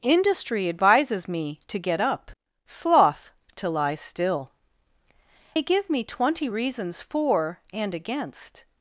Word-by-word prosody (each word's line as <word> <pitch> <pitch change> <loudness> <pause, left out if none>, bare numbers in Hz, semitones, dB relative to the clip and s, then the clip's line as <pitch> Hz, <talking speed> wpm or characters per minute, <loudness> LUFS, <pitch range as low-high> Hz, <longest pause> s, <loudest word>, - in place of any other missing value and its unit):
Industry 275 - +2
advises 200 - +4
me 155 -4 -5
to - - -4
get 175 -3 -2
up; - - -1 0.3
Sloth 335 -2 +4 0.3
to 185 - -3
lie 150 -2 -1
still; 165 -3 -3 1.0
they 315 - +1
give 385 +4 +1
me 275 -7 0
twenty 280 +6 -1
reasons 220 -6 -4
for 180 - -1
and 205 -1 -4
against. 225 - -8
210 Hz, 125 wpm, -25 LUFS, 170-285 Hz, 1.0 s, advises